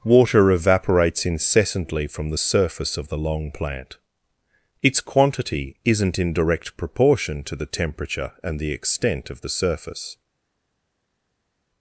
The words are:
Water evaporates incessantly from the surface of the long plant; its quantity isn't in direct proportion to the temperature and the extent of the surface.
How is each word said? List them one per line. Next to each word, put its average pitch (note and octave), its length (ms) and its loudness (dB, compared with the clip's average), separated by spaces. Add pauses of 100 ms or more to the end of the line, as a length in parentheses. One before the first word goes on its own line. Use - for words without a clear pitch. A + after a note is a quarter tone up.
Water A2+ 460 6
evaporates F2+ 760 2
incessantly E2+ 800 0
from D#2 220 -6
the D#2 80 -4
surface - 640 -2
of D2 120 -8
the D2+ 80 -6
long D#2 340 -4
plant; C#2 460 -10 (840)
its C3+ 180 2
quantity D#2 840 -2
isn't G#2 340 0
in F2 160 -2
direct E2 420 -2
proportion F2 680 0
to - 120 -10
the D2 80 -6
temperature D2 680 -6 (100)
and D#2 180 -6
the D2+ 120 -4
extent - 580 -6
of B1+ 100 -12
the - 80 -12
surface. - 720 -6 (1600)